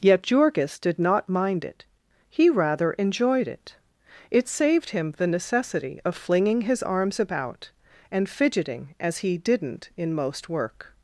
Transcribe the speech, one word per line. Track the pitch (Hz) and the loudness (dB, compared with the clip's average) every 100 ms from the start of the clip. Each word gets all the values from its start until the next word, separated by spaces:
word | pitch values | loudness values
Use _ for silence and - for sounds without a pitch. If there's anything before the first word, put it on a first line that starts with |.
Yet | 190 185 | 6 4
Jurgis | - 254 302 294 143 - | 4 4 4 2 -4 -2
did | 180 170 | -2 0
not | 175 202 - | 2 2 0
mind | 185 190 185 | -2 0 -2
it; | - - - _ _ _ _ | -6 -14 -20 _ _ _ _
he | - 339 | 2 4
rather | 240 156 151 170 | 4 2 2 0
enjoyed | - 196 196 247 262 165 | 0 -2 0 0 0 -2
it. | - - - _ _ _ - - | -8 -18 -20 _ _ _ -20 0
It | 233 254 | 0 0
saved | - 302 330 - | 0 2 2 0
him | 185 156 - | -4 -4 -2
the | 180 | 0
necessity | 175 - 240 254 156 131 147 | 0 0 -2 -2 -6 -6 -6
of | - | -6
flinging | 170 - 180 202 233 | -6 0 2 4 2
his | 214 254 | 0 -2
arms | - 185 196 196 | 0 0 -2 -2
about | 202 160 127 - - _ _ - _ | -4 -4 -8 -12 -20 _ _ -20 _
and | 190 196 | -4 -4
fidgeting | - 285 202 147 123 139 - | 0 0 0 -4 -6 -12 -6
as | 170 - | -6 -4
he | 190 175 | -4 -2
didn't | 226 247 139 - - - | 0 0 -2 -8 -14 -8
in | 165 | -4
most | 160 135 143 - | -2 -4 -6 -8
work. | 165 110 _ - _ | -6 -6 _ -20 _